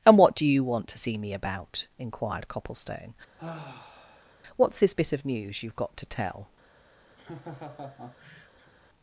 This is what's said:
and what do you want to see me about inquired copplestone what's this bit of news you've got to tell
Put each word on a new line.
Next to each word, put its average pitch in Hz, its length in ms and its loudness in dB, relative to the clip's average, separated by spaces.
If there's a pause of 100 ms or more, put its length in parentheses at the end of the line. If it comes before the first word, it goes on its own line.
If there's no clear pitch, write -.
and 220 140 10
what 185 180 8
do 151 120 0
you 139 160 4
want 120 260 -2
to - 100 -6
see 110 200 -2
me 104 160 -6
about - 520 -8 (120)
inquired - 500 -8
copplestone - 680 -10 (1400)
what's - 240 2
this 180 140 4
bit 156 220 -2
of 143 120 -6
news 107 380 -6
you've 113 140 -12
got - 200 -6
to - 80 -10
tell - 460 -8 (2500)